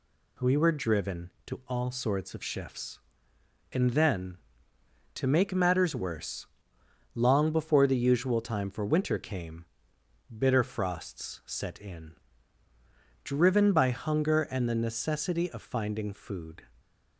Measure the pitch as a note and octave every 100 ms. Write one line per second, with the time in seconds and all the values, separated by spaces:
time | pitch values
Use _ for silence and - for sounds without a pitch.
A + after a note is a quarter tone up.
0 | _ _ _ _ B2 C#3+ D#3+ D3+ - G#2
1 | F#2+ F2 F2 _ - - - B2 B2 B2+
2 | A#2 G2 - G2+ - G#2 E2+ - - -
3 | _ _ _ _ _ _ _ C3 B2 B2
4 | D#3+ F#2+ F#2 F2+ _ _ _ _ _ _
5 | _ - C3 D3+ G3 F#3 F3+ F#3 F3+ B2+
6 | F#2 D#2+ - - - _ _ _ _ _
7 | _ A#2 A#2+ C#3 D#3 D#3 - C#3+ C#3 C3
8 | B2 B2 B2+ A#2 - G#2+ G2+ - G#2 E3
9 | G3 G#2 - F#2+ E2 E2 - _ _ _
10 | _ _ _ A2 C3 B2+ B2 - F#2 E2+
11 | - - - - - - F#2 - G2+ E2+
12 | D#2+ D#2 _ _ _ _ _ _ _ _
13 | _ _ - C#3 F3+ F#3+ G#3 E3+ C3 B2
14 | D#3 D#3 D3+ D#3 - C3 A#2+ A2+ A#2 -
15 | - D3+ - E3 F3 G#2+ - A#2 G#2+ G#2+
16 | G#2 G2 - F#2+ D#2+ E2 - _ _ _
17 | _